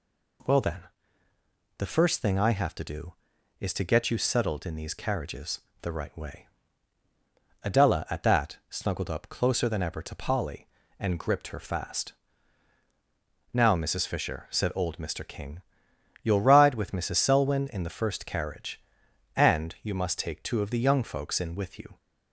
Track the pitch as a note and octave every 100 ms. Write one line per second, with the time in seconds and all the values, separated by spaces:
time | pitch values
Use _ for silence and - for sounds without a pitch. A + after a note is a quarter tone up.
0 | _ _ _ _ - C#3 F2 E2+ - _
1 | _ _ _ _ _ _ _ - G2+ -
2 | E3+ - G#2+ F#2+ A2 G#2 E2 - D#2+ D2+
3 | D#2 - _ _ _ _ F#2 - F2+ A#2
4 | - A2+ - B2 G2 D2+ F2+ D#2 D#2 -
5 | - F#2+ D2 - D2 - _ _ F2 D#2+
6 | C#2 - D2+ - _ _ _ _ _ _
7 | _ _ _ _ _ _ G2+ C3 C#3 E2
8 | - E2 A2+ F2 C#2+ - _ - G#2 F#2
9 | F2 D#2+ - - B2+ B2+ A#2+ G#2+ F2 E2
10 | - - - C3+ D#2+ D2 _ _ _ _
11 | G2 E2+ - G2+ - D#2 - E2+ - -
12 | - _ _ _ _ _ _ _ _ _
13 | _ _ _ _ _ B2 A#2 F2 D#2 F#2
14 | - E2 - C#2 - - F#2 - F2 D2+
15 | D#2 - - - C#2+ E2 _ _ _ _
16 | _ _ A2+ G2+ A#2 C#3+ D3 A#2+ G2+ F#2
17 | - F2 - C#3 C#3 C#3 C#3 G2 E2 -
18 | A2 - - E2+ D2+ - - - _ _
19 | _ _ _ - C#3+ D#2+ D#2+ - G#2+ F#2+
20 | F2+ - - D#2 - A2+ G#2 A#2 B2+ C#3
21 | A#2 C#2 D2+ - E2+ E2+ F#2+ - - -
22 | _ _ _